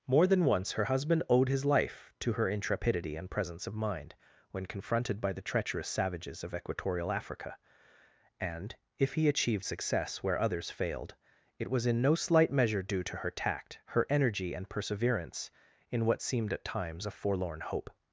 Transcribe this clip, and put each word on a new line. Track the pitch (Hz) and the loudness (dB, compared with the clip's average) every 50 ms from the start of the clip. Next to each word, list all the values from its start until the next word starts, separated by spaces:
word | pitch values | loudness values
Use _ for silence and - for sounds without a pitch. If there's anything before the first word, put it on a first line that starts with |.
| _ | _
More | - 127 147 180 | 4 6 6 6
than | 180 190 185 170 | 6 6 4 6
once | 139 107 92 95 - - | 4 4 4 2 -2 -2
her | - 104 | -2 0
husband | 101 131 131 147 151 165 160 - - | 2 0 0 2 2 2 2 4 6
owed | 123 127 131 | 6 6 6
his | 127 139 135 135 | 4 2 0 2
life | 143 147 120 71 - - - - - _ _ | 4 4 4 2 2 -4 -12 -20 -20 _ _
to | - 120 107 | -2 0 2
her | 117 113 95 | 2 0 0
intrepidity | 104 104 - - 101 - - 120 104 87 82 80 73 | 0 -2 0 -2 -2 2 2 2 2 2 -2 -4 -6
and | 80 92 90 | -6 -8 -4
presence | - 107 92 87 85 85 - | -2 -2 -2 -2 -6 -8 -8
of | 107 107 | -6 -4
mind, | 107 110 107 92 78 73 - - _ _ _ _ _ _ _ | -2 -2 -2 -2 -4 -8 -12 -18 _ _ _ _ _ _ _
when | - 95 95 | -6 -6 -6
confronted | - - 98 - - 117 120 120 - 107 107 | -4 -6 -8 -2 0 0 0 2 0 -4 -2
by | - 98 | -2 -2
the | 92 - - | -2 -4 -6
treacherous | - - 117 - - - 87 78 | -2 -2 -2 -2 0 -4 -4 -4
savages | - - - 98 92 90 82 - - 80 - - | -4 -2 0 0 0 -2 -4 -8 -10 -8 -8 -8
of | 85 85 | -6 -6
equatorial | 87 _ - - - - 98 90 87 85 95 | -6 _ -4 -6 -2 -2 -2 -2 0 -2 -2
Africa; | 98 - - - 76 - - - - _ _ _ _ _ _ - _ - - _ _ _ _ _ _ _ | -2 -4 -4 -8 -10 -10 -10 -12 -12 _ _ _ _ _ _ -20 _ -20 -20 _ _ _ _ _ _ _
and, | 95 87 82 82 90 107 - _ _ _ _ | -6 -6 -6 -6 -8 -10 -12 _ _ _ _
if | _ 135 131 - | _ 0 0 2
he | 160 156 | 2 2
achieved | 147 143 - - 123 110 98 - | 2 2 2 0 0 0 0 -2
success | - 95 - - - 127 98 80 - - - - | -6 -6 -6 -2 -2 0 0 -2 -2 -8 -4 -2
where | 98 90 - | 0 0 2
others | 110 110 90 85 85 - | 0 0 0 -2 -4 -8
failed, | - - 95 85 76 62 62 - - _ _ _ _ _ _ _ _ | -4 -4 -2 -2 -2 -4 -8 -10 -12 _ _ _ _ _ _ _ _
it | _ 117 104 | _ -4 -2
was | 123 123 113 | -2 0 2
in | 120 117 120 | 2 2 4
no | 123 139 160 | 4 2 2
slight | - - - 165 160 165 - | 2 2 4 6 6 6 6
measure | 135 139 123 110 110 98 | 4 2 2 4 2 -2
due | 92 - 101 92 90 | -2 0 -2 -2 -2
to | - - | -4 -6
her | 90 - 90 | -4 -6 -6
tact, | - - - 101 82 - - _ - - _ | -6 -2 -4 -2 -4 -4 -8 _ -20 -20 _
her | - - 120 - - | 0 0 0 2 2
energy | 139 147 139 120 104 - 95 87 65 | 2 2 2 2 2 0 -4 -4 -4
and | 87 95 - | -6 -8 -4
perseverance | - 107 101 - 104 101 117 123 120 92 82 64 - - - - _ _ _ _ _ _ _ _ | -6 -6 -4 -4 -2 0 2 2 2 0 -4 -6 -10 -12 -12 -12 _ _ _ _ _ _ _ _
in | - 117 113 | -2 2 2
what | 110 113 - | 2 2 0
seemed | - - - 120 110 104 92 | 0 -2 -2 0 0 0 -4
at | - _ | -4 _
times | - - 107 90 82 82 85 104 | -6 -4 -4 -4 -4 -6 -6 -8
a | 104 | -8
forlorn | - - - 101 98 92 92 87 80 78 | -8 -2 0 0 2 2 0 -2 -4 -6
hope. | - - - 78 - - - _ _ _ | -6 -4 -4 -4 -4 -6 -18 _ _ _